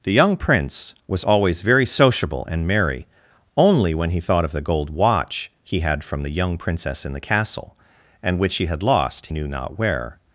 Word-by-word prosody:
The 95 Hz, -, -2 dB
young 195 Hz, -, +6 dB
Prince 70 Hz, -, 0 dB
was 95 Hz, -2 st, -3 dB
always 100 Hz, -5 st, +3 dB
very 125 Hz, +6 st, +5 dB
sociable 130 Hz, 0 st, +2 dB
and 80 Hz, 0 st, -3 dB
merry, 90 Hz, -10 st, 0 dB, 0.5 s
only 155 Hz, -, +5 dB
when 85 Hz, +1 st, -2 dB
he 85 Hz, 0 st, -2 dB
thought 85 Hz, -1 st, +1 dB
of 75 Hz, -, -11 dB
the 75 Hz, -, -5 dB
gold 75 Hz, -1 st, -2 dB
watch 75 Hz, -, 0 dB
he -, -, -3 dB
had 75 Hz, -2 st, -1 dB
from 75 Hz, -2 st, -7 dB
the 70 Hz, -, -6 dB
young 90 Hz, +2 st, -2 dB
Princess 85 Hz, -5 st, -4 dB
in 70 Hz, -, -7 dB
the 70 Hz, -, -8 dB
castle, 105 Hz, +5 st, -2 dB, 0.5 s
and 90 Hz, 0 st, -1 dB
which 95 Hz, 0 st, +1 dB
he 95 Hz, -, 0 dB
had 80 Hz, -2 st, -5 dB
lost -, -, +1 dB
knew 75 Hz, -1 st, -6 dB
not 70 Hz, -2 st, -8 dB
where. 60 Hz, 0 st, -2 dB
85 Hz, 195 wpm, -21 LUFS, 75-95 Hz, 0.5 s, young